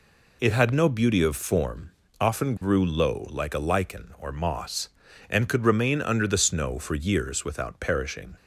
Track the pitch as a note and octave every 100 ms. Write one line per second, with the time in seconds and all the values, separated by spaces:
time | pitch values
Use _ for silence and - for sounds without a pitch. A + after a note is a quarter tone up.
0 | _ _ _ _ A#2 A2 A#2+ C#3 E3 A2+
1 | A#2+ G2+ D#2+ D2 - F2+ C2 A#1 - _
2 | _ _ G#2+ A2+ C#3 A2 F#2+ G2 F#2 D#2+
3 | D2+ G1+ - C#2 D2 C#2+ D2+ F#2+ F#2+ -
4 | - - D2 C#2 E2+ B1 - - - _
5 | - - - G#2+ B2+ B2+ A2+ G#2+ B2 D3
6 | - A2+ G#2+ F#2+ - E2 C2+ C2 - D2+
7 | E2+ F#2 C2 - - - B1 - - D2
8 | C2 - - -